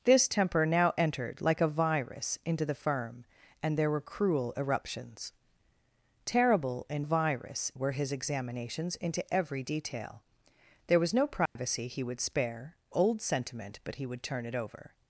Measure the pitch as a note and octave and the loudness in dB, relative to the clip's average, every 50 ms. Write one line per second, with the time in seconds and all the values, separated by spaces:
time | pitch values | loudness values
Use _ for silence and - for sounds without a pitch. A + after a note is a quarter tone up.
0 | _ - B3+ B3+ - - - G#3 F#3+ F3+ - E3 D#3 D#3+ E3 E3+ F3 E3+ - - | _ 8 8 8 6 4 2 2 2 4 4 2 4 4 4 4 4 4 4 2
1 | E3+ D#3 - - B2 A2+ - - - D#3+ D#3+ - E3 D#3 D3 D#3 D#3+ D#3+ D#3+ D3 | 0 0 0 -4 -6 -8 -8 -2 0 0 2 4 2 0 2 0 2 2 2 0
2 | B2 - - - - - - - _ E3 E3 - D#3 C#3+ C#3+ - - D3+ C#3+ C3 | 0 -4 -8 -10 -6 -6 -6 -4 _ -4 -2 0 0 -4 -4 -2 -2 0 0 0
3 | A#2 A#2 A#2 B2 A#2+ _ _ _ - - _ _ - D#3 D3+ D3 D3+ D3+ D3+ D3 | -2 -6 -10 -16 -20 _ _ _ -20 -20 _ _ -2 0 2 2 2 2 0 -2
4 | - - - - G#3 G3 E3 C#3 B2 A#2+ - - C#3 C3+ C3+ - - - - A#2 | -4 -8 -4 0 2 2 2 2 0 -2 -2 -4 0 0 0 0 -2 -6 -10 -10
5 | B2 A#2 A2+ - - - _ _ _ _ _ _ _ _ _ _ _ _ _ _ | -10 -12 -14 -14 -14 -14 _ _ _ _ _ _ _ _ _ _ _ _ _ _
6 | _ _ _ _ _ - - A#3+ B3 B3 A3+ F3 C#3 B2+ B2 B2 - - C#3+ D3 | _ _ _ _ _ 0 4 4 6 6 6 4 4 -2 -2 -4 -6 -4 -4 -4
7 | D3 D3 E3 D#3+ D#3+ D#3 C#3 A#2+ - A#2 A#2+ - - - _ B2+ C3 C#3 C3+ C3+ | 0 2 2 2 4 2 0 -2 -4 -10 -8 -6 -8 -8 _ -2 -2 -2 0 0
8 | D3 C3 C#3+ C3 - - D3 C3+ B2+ B2 A#2+ B2 A#2+ A#2+ - - D#3+ F3+ - - | -2 -2 -2 -4 -4 -4 -4 -2 -4 -4 -4 -6 -6 -6 -4 -4 -4 -4 -4 -4
9 | - E3+ D#3 E3+ - - - F#3+ E3+ - C#3 C3+ B2+ - D3+ D#3 - - - A#2 | -4 -2 -2 -4 -4 0 0 0 0 -2 -4 -6 -4 -2 -4 -4 -4 -6 -8 -8
10 | G#2+ - - A2 _ _ _ _ _ _ _ _ _ - _ _ _ - E3+ E3+ | -8 -10 -14 -18 _ _ _ _ _ _ _ _ _ -20 _ _ _ 4 4 4
11 | E3+ E3+ G#3 B3 C#4 D4 - - F3 - _ B2+ B2+ - - - A#2 B2 - C3+ | 4 4 2 2 2 2 0 -2 -2 -2 _ -6 -4 -4 -4 -4 -6 -6 -4 -4
12 | B2+ A#2+ B2+ B2 - - _ D3+ B2+ A#2 A#2 A2+ B2 D#3 - _ _ _ - - | -4 -4 -4 -6 -6 -2 _ 0 0 0 -4 -8 -12 -14 -16 _ _ _ 0 2
13 | F3+ G#3+ A#3 A3 - - - C3 A#2+ - - A#2 G2 G2+ - - _ A2 A2+ - | 2 4 2 0 -2 -2 -2 -2 -2 -6 -8 -10 -10 -12 -14 -10 _ -8 -6 -6
14 | C#3 B2 B2 A#2+ - - C#3 B2 A#2 A#2 A#2+ B2 A2+ - - - - - _ _ | -6 -6 -6 -8 -6 -6 -6 -6 -4 -4 -4 -6 -6 -6 -10 -16 -18 -20 _ _
15 | _ | _